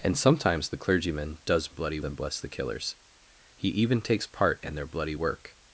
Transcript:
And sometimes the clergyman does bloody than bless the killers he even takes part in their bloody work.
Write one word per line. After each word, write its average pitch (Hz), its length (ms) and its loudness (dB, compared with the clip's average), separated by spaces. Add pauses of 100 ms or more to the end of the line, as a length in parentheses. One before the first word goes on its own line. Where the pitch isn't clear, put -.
And 90 140 2
sometimes 95 520 4
the - 80 -6
clergyman 78 680 0
does 85 240 2
bloody 78 300 -4
than 73 160 -4
bless 71 240 -6
the 69 100 -10
killers - 460 -6 (640)
he 98 100 0
even 117 320 2
takes - 260 0
part - 360 0
in 80 120 -8
their 73 100 -4
bloody 78 300 -4
work. - 420 -4 (180)